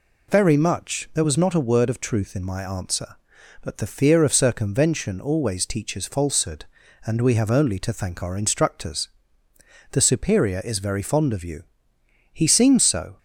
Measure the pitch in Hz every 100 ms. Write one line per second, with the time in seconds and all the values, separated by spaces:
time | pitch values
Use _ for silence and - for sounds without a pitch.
0 | _ _ _ 196 190 147 170 131 - -
1 | - 151 156 156 185 175 117 120 123 123
2 | - 113 95 98 90 92 95 95 - -
3 | 113 - _ _ - - 131 - 107 -
4 | 139 165 143 - 131 - 101 101 160 156
5 | - 92 135 160 120 92 - 113 - 98
6 | - - 143 - - 76 - _ - _
7 | - 113 127 113 107 127 147 95 - -
8 | 98 87 90 95 107 - - - - 73
9 | - _ _ _ _ _ _ - - 139
10 | - 127 - 214 113 92 110 101 101 98
11 | 98 151 151 101 85 78 - _ _ _
12 | _ _ _ - 160 - 254 254 - 87
13 | 87 95